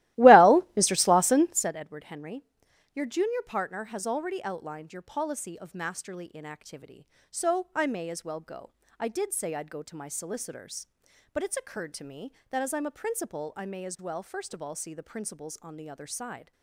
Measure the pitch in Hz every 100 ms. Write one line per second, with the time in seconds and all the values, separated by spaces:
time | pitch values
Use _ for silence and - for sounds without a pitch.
0 | _ - 247 202 180 320 - - 196 190
1 | - 180 - 269 339 - 180 160 151 151
2 | - 151 151 254 _ _ _ _ _ 277
3 | 269 330 415 494 - 214 185 185 214 220
4 | 226 262 359 381 196 185 151 151 160 180
5 | - 294 302 285 - 170 185 180 170 180
6 | - 180 175 156 151 151 - 143 131 127
7 | - _ _ - 339 359 359 - 294 202
8 | 165 175 165 156 165 139 - _ _ _
9 | 226 226 403 - 175 151 151 147 156 160
10 | 147 - 170 233 - 123 - - - _
11 | _ - _ 302 381 539 - 220 160 -
12 | 139 139 240 _ _ 262 262 302 294 -
13 | 440 466 359 151 151 - 196 190 185 180
14 | 180 165 - 381 - 175 147 156 165 160
15 | - 226 208 147 151 - 165 156 156 139
16 | 147 - 247 139 - _